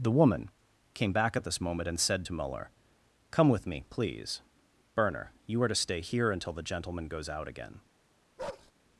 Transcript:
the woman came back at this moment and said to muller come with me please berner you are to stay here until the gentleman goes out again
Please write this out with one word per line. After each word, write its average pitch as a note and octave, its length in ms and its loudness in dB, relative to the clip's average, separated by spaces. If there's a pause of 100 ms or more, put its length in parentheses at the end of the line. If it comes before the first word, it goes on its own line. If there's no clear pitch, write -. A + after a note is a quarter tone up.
the A#2 100 2
woman B2+ 380 6 (460)
came G2 180 2
back A2+ 240 2
at A#2 60 0
this - 180 -4
moment E2+ 260 -2
and E2 120 -2
said F#2 260 2
to F2 80 -6
muller C2+ 380 -6 (640)
come D#3+ 160 8
with A2+ 180 4
me D2+ 240 -6
please B1+ 520 -4 (520)
berner E2 380 0 (120)
you A#2 180 -2
are A#2+ 60 2
to G#2+ 60 0
stay F2 260 -2
here A#2+ 300 0
until F2 220 -4
the D#2+ 100 -8
gentleman F2 460 -6
goes D#2 200 -8
out D2+ 200 -6
again A1 320 -14 (1200)